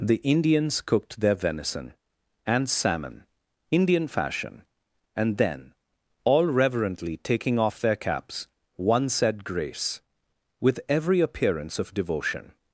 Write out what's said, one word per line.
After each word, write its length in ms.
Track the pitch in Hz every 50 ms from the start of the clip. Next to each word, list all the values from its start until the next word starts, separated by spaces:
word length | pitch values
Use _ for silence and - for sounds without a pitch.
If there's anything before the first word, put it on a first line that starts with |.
The 180 | 120 107 117 110 -
Indians 580 | 139 143 165 156 160 156 151 151 151 - -
cooked 380 | - - 120 104 - _ - -
their 160 | 107 104 104
venison 580 | 92 92 85 78 78 76 - - 80 65 62 - _ _ _ _ _ _ _ _ _ _
and 240 | 107 113 127 135
salmon, 580 | 127 - - - 104 85 80 73 64 57 53 - _ _ _ _ _ _ _ _ _
Indian 380 | 156 170 185 180 180 170 165
fashion, 560 | 139 - - 76 69 - - - 55 50 - - _ _ _ _ _ _ _ _ _ _
and 220 | - 110 113 104
then, 380 | 101 95 87 73 67 65 65 _ _ _ _ _ _ _ _ _ _ _
all 220 | 117 135 151 175
reverently 720 | 170 135 127 135 135 123 117 110 98 90 - 87 85 80
taking 420 | - _ - 120 113 - 131 120 117
off 220 | 110 107 - -
their 160 | - 113 107
caps, 500 | - - 92 80 65 - - - - - _ _ _ _ _ _
one 340 | - 90 101 113 123 139 131
said 340 | - - 127 113 107 104 104
grace, 560 | - 90 87 78 67 - - - - - - _ _ _ _ _ _ _ _ _ _ _ _
with 180 | - 131 123 - -
every 320 | - 139 156 156 170 190 180
appearance 580 | 165 - - - 139 104 87 76 73 80 -
of 160 | - 95 - -
devotion. 600 | 101 90 85 80 76 - - 92 69 52 - _ _ _ _